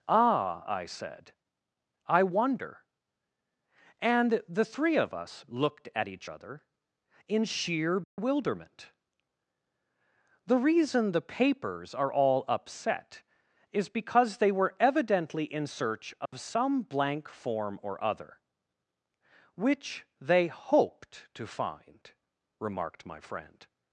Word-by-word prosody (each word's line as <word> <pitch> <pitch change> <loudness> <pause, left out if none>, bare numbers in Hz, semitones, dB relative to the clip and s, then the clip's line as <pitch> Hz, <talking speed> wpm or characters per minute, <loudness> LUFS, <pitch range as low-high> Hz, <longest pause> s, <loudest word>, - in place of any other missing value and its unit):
"Ah!" 230 +2 +4
I - - -4
said. - - -12 0.7
"I 175 +2 +6
wonder!" 220 +7 0 1.1
And 240 -1 +4
the 220 +6 +2
three 295 +7 +1
of - - +2
us 85 0 -10
looked 145 +5 -3
at 110 -2 -1
each 95 -2 -12
other - - -14 0.6
in 215 +3 +2
sheer 175 -3 0
bewilderment. 250 - -4 1.6
"The 250 - +5
reason 255 -6 +4
the 165 -3 -2
papers 240 - 0
are 135 -1 -1
all 135 -2 +4
upset - - -4 0.5
is 205 -2 -1
because 230 -1 +3
they 205 -2 +5
were 190 -1 +1
evidently 205 - +3
in 150 0 -5
search 110 -5 -5
of 130 -1 -9
some 260 - 0
blank 140 - -2
form 105 -4 -5
or 100 -1 -8
other, - - -4 1.1
which 280 - -1
they 175 0 +4
hoped 290 - 0
to - - -9
find," - - -9 0.5
remarked - - -6
my - - -13
friend. - - -13
195 Hz, 115 wpm, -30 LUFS, 145-240 Hz, 1.6 s, I